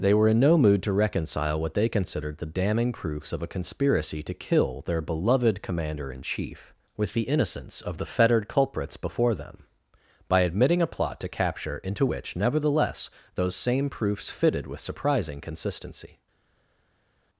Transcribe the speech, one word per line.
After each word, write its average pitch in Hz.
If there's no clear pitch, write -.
They 101
were 110
in 113
no 151
mood 101
to 101
reconcile 78
what 80
they 107
considered 82
the 80
damning 107
proofs 76
of 82
a 85
conspiracy 87
to 90
kill 73
their 85
"beloved 95
Commander 78
in 65
Chief" -
with 104
the 117
innocence -
of 85
the 80
fettered 113
culprits 87
before 120
them, -
by 92
admitting 113
a 165
plot -
to 92
capture, 85
into 98
which 69
nevertheless 143
those 90
same 135
proofs 104
fitted 78
with -
surprising 82
consistency. -